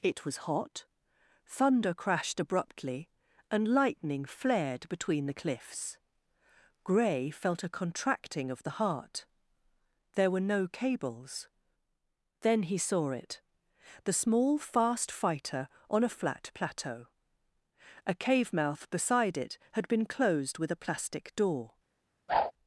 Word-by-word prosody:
It 375 Hz, -, 0 dB
was -, -, -5 dB
hot. -, -, -3 dB, 0.6 s
Thunder 255 Hz, -8 st, +4 dB
crashed 175 Hz, -1 st, 0 dB
abruptly, 155 Hz, -5 st, -2 dB, 0.4 s
and 215 Hz, 0 st, +3 dB
lightning 220 Hz, -, +2 dB
flared 155 Hz, -, 0 dB
between 150 Hz, -5 st, -1 dB
the 140 Hz, -, -2 dB
cliffs. -, -, -5 dB, 0.8 s
Gray 190 Hz, -, +3 dB
felt 175 Hz, +3 st, -2 dB
a 180 Hz, -, -3 dB
contracting 170 Hz, -, -2 dB
of 130 Hz, -2 st, -7 dB
the 155 Hz, -, -6 dB
heart. 215 Hz, -2 st, -2 dB, 0.9 s
There 190 Hz, -2 st, +5 dB
were 185 Hz, 0 st, +1 dB
no 200 Hz, -2 st, +2 dB
cables. 150 Hz, -, -4 dB, 0.9 s
Then 225 Hz, -1 st, +4 dB
he 195 Hz, +2 st, -1 dB
saw 170 Hz, -5 st, +2 dB
it 125 Hz, -, -8 dB, 0.6 s
the 195 Hz, -, 0 dB
small, 240 Hz, -, +5 dB
fast 235 Hz, -4 st, +2 dB
fighter 135 Hz, -4 st, -2 dB, 0.2 s
on 215 Hz, +2 st, +4 dB
a 245 Hz, -, +1 dB
flat -, -, -4 dB
plateau. -, -, -5 dB, 1.0 s
A 195 Hz, -, +3 dB
cave 250 Hz, +5 st, +3 dB
mouth 150 Hz, -3 st, 0 dB
beside 200 Hz, +1 st, +3 dB
it 130 Hz, -, -5 dB, 0.2 s
had 220 Hz, -, -2 dB
been 225 Hz, -1 st, +3 dB
closed 160 Hz, -, +1 dB
with 160 Hz, 0 st, -2 dB
a 175 Hz, -, -3 dB
plastic -, -, -4 dB
door. 150 Hz, -, 0 dB
185 Hz, 125 wpm, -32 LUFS, 150-230 Hz, 1.0 s, There